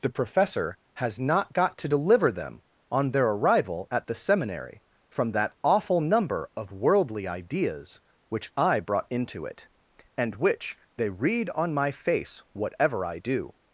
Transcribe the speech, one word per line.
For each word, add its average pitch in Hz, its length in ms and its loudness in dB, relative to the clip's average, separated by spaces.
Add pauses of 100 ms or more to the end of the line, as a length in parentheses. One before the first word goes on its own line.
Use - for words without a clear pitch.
The 131 80 0
professor 113 680 0 (180)
has 117 240 -4
not 151 340 0
got 180 240 0
to - 100 -6
deliver 151 440 4
them 73 320 -10 (280)
on 135 200 2
their 127 180 2
arrival 104 640 0
at 123 140 -2
the 117 80 -4
seminary 101 680 -2 (280)
from 120 220 -2
that 104 320 -2
awful 175 360 4
number 151 560 0
of 101 160 -8
worldly 110 560 2
ideas 90 720 -4 (300)
which - 260 -4
I 143 240 2
brought 98 300 -2
into 117 360 -4
it, - 220 -14 (480)
and 117 200 -2
which - 420 -2 (200)
they 110 120 0
read 175 400 0
on 160 240 -2
my 143 180 0
face - 520 -2 (100)
whatever 107 500 0
I 87 140 -6
do." 117 380 -4 (180)